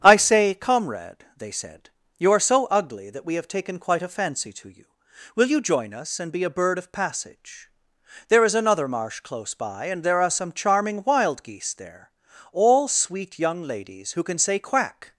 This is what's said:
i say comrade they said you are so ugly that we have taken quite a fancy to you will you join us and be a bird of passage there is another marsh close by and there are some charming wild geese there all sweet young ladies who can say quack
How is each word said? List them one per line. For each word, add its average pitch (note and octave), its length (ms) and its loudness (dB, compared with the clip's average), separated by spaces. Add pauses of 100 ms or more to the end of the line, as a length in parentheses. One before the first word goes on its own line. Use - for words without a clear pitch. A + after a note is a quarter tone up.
i G3+ 120 12
say G#3 400 4
comrade A2 680 -4 (120)
they G#2 140 -12
said - 400 -12 (260)
you F3+ 140 4
are G#3 80 6
so B3+ 320 4
ugly B2 400 -2
that C3 140 -12
we E3 100 -4
have F3 120 -6
taken F#3 300 -6
quite F3 240 0
a F3+ 80 -8
fancy D#3 440 -6
to - 160 -18
you - 160 -20 (500)
will A#3+ 120 4
you D4 140 0
join A#2+ 320 -2
us B2 260 -10
and E3+ 120 -8
be F3 120 -4
a F3+ 140 -4
bird F3+ 220 0
of F3+ 120 -16
passage - 800 -10 (580)
there A3+ 160 6
is G#3 120 2
another G#3 320 2
marsh A2+ 320 -6
close A2+ 340 -10
by G#2 320 -8
and F3+ 180 -6
there F3+ 160 2
are F3+ 120 2
some F3 220 -4
charming G#3 500 0
wild A3+ 400 0
geese G#2 320 -10
there F2+ 340 -18 (420)
all B3 360 4
sweet - 500 -4
young E3 240 -2
ladies G2 520 -10
who E3+ 100 -4
can E3+ 160 -6
say G3 180 0
quack - 520 -4 (100)